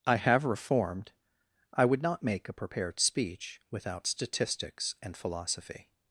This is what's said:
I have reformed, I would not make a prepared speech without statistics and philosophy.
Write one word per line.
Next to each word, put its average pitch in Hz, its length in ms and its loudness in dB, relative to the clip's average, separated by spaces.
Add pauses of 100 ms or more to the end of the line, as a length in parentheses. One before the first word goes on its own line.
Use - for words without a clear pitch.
I 123 100 6
have 127 300 4
reformed, 98 680 0 (600)
I 131 120 6
would 131 160 4
not 170 220 -2
make 104 260 -2
a - 40 -10
prepared 95 460 -6
speech - 600 -2 (100)
without 95 380 -6
statistics - 920 -4
and 92 140 -10
philosophy. - 760 -8 (180)